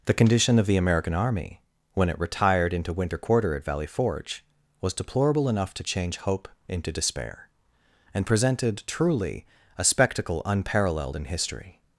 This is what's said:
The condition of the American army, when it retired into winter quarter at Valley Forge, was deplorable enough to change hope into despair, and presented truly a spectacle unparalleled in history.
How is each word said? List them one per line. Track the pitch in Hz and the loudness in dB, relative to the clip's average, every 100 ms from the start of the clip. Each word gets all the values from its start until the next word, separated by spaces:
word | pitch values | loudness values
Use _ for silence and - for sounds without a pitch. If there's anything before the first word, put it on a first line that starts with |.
The | - | 0
condition | - 113 117 - 117 | 4 6 6 6 4
of | |
the | 101 95 | 6 4
American | 90 85 82 | 4 2 0
army, | 85 120 101 50 - _ _ _ | -2 -2 -4 -6 -16 _ _ _
when | - 87 | 0 0
it | 80 | 0
retired | 85 - 101 92 87 | -6 2 2 4 2
into | 87 85 | -2 -4
winter | 87 87 82 | -4 -4 -6
quarter | - 117 101 | 2 2 2
at | 73 | -4
Valley | 76 73 | -4 -6
Forge, | 76 - 123 73 - - _ _ _ _ | -4 -2 -2 -4 -10 -14 _ _ _ _
was | 95 | -6
deplorable | - - 127 143 147 135 | -6 -4 2 2 2 0
enough | 107 92 | 0 -2
to | - | -6
change | - 95 87 - | -6 -4 -4 -4
hope | - 95 - _ - | -2 -4 -6 _ -8
into | 92 82 | -6 -4
despair, | 80 - - 57 - - _ _ _ _ _ _ | -4 -4 -4 -10 -12 -20 _ _ _ _ _ _
and | 101 95 | -4 2
presented | 110 127 127 120 104 - | 4 4 2 -2 -4 -10
truly | - 170 139 87 50 _ _ _ - | 0 2 2 -2 -6 _ _ _ -4
a | |
spectacle | 90 - 123 - 95 85 | -2 2 2 2 -4 -4
unparalleled | - 101 95 107 95 78 67 | 0 0 2 0 2 0 -4
in | 76 76 | -6 -6
history. | 82 - - 92 _ _ | -4 -4 -8 -14 _ _